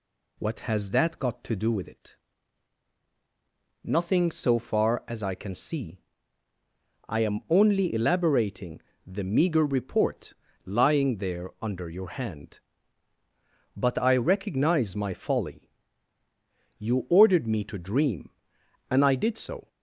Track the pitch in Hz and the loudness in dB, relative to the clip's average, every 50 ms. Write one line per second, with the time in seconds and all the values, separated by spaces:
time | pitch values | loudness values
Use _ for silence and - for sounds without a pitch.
0 | _ _ _ _ _ _ _ _ - 107 110 - - - 113 107 101 98 95 123 | _ _ _ _ _ _ _ _ -4 -4 -4 -4 -4 -2 -2 -2 -2 0 0 0
1 | 156 165 - _ 143 123 - _ - - 113 95 107 113 117 101 90 - - _ | 0 0 -2 _ -4 -4 -4 _ -6 -4 -4 -2 0 0 0 -2 -4 -6 -12 _
2 | _ - - _ _ _ _ _ _ _ _ _ _ _ _ _ _ _ _ _ | _ -20 -20 _ _ _ _ _ _ _ _ _ _ _ _ _ _ _ _ _
3 | _ _ _ _ _ _ _ _ _ _ _ _ _ _ _ _ - - 123 165 | _ _ _ _ _ _ _ _ _ _ _ _ _ _ _ _ -4 0 0 0
4 | 180 - 185 180 175 170 - - - 131 120 117 - - - 107 110 110 120 120 | 2 2 2 2 2 0 -2 0 2 2 2 2 0 -2 0 2 2 2 0 -2
5 | - - 120 107 107 98 95 - - 98 92 - - - - 151 107 80 92 - | -4 -8 -8 -4 -4 -4 -4 -4 -6 -8 -6 -6 -6 -6 -6 -6 -6 -8 -12 -16
6 | _ _ _ _ _ _ _ _ _ _ _ _ _ _ _ _ _ _ _ _ | _ _ _ _ _ _ _ _ _ _ _ _ _ _ _ _ _ _ _ _
7 | _ - 113 113 113 107 104 104 - _ 165 190 214 214 202 190 190 170 - 110 | _ -4 -2 0 0 0 0 -2 -2 _ 4 4 4 4 4 2 0 0 0 0
8 | 113 135 175 185 175 165 143 123 110 101 - - 95 85 78 - _ _ _ _ | 0 0 0 2 2 2 2 2 2 0 -4 -8 -12 -12 -12 -14 _ _ _ _
9 | _ 92 92 101 95 95 104 127 170 185 156 160 156 143 135 131 127 - - 220 | _ -10 -6 -4 -2 0 2 2 2 4 2 2 2 2 0 -2 -2 -2 0 0
10 | 202 87 - _ - - - _ _ _ _ _ _ 92 98 113 127 147 156 143 | 0 0 -2 _ -18 -20 -20 _ _ _ _ _ _ -4 0 2 2 4 4 2
11 | 139 135 117 95 98 92 87 87 90 - _ _ - 107 98 87 90 85 82 92 | 2 0 0 -2 -4 -4 -4 -4 -6 -10 _ _ -6 -6 -4 -4 -6 -8 -6 -8
12 | 95 87 - - 127 107 82 73 - - - - _ _ _ _ _ _ _ _ | -8 -8 -6 -6 -6 -6 -6 -10 -14 -16 -20 -20 _ _ _ _ _ _ _ _
13 | _ _ _ _ _ _ _ _ _ _ _ _ _ _ _ 101 110 123 - - | _ _ _ _ _ _ _ _ _ _ _ _ _ _ _ -2 -2 0 0 2
14 | 120 127 131 127 117 147 190 196 - 202 151 131 135 156 175 156 120 98 90 104 | 2 2 2 2 4 2 0 0 -2 -6 -2 0 0 2 2 0 0 -2 -2 -4
15 | 104 98 90 - - - 139 123 92 76 76 - _ _ _ _ _ _ _ _ | -4 -4 -6 -6 -4 -2 -2 -2 -2 -4 -10 -12 _ _ _ _ _ _ _ _
16 | _ _ _ _ _ _ _ _ _ _ _ _ _ _ _ _ 104 110 123 127 | _ _ _ _ _ _ _ _ _ _ _ _ _ _ _ _ -2 0 0 0
17 | 123 _ 165 190 214 208 185 160 120 110 110 107 104 - - 90 87 90 104 135 | 2 _ 6 6 6 6 6 2 2 0 0 0 -2 -4 -8 -8 -6 -2 0 0
18 | 156 135 95 76 - - _ _ _ _ _ _ _ _ _ _ _ _ 127 135 | 0 0 -2 -4 -10 -16 _ _ _ _ _ _ _ _ _ _ _ _ 2 4
19 | 143 139 135 127 185 233 214 - - - 73 - - _ _ _ | 4 4 2 2 0 -2 -2 -4 -8 -8 -8 -10 -12 _ _ _